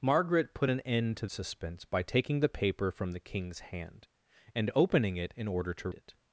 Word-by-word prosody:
Margaret 165 +4 +4
put 140 -2 +3
an 130 0 +2
end 115 -2 +1
to 110 - -4
suspense 85 -2 -7
by 90 - 0
taking 130 +8 +2
the 150 0 +5
paper 95 -1 0
from 95 -1 -5
the 90 - -6
king's 90 -3 -7
hand, 85 -3 -11 0.5
and 110 -3 +1
opening 110 - +5
it 90 0 -4
in 110 -3 -5
order 90 -1 -1
to 95 - -6
it. - - -20
105 Hz, 200 wpm, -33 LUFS, 90-130 Hz, 0.5 s, the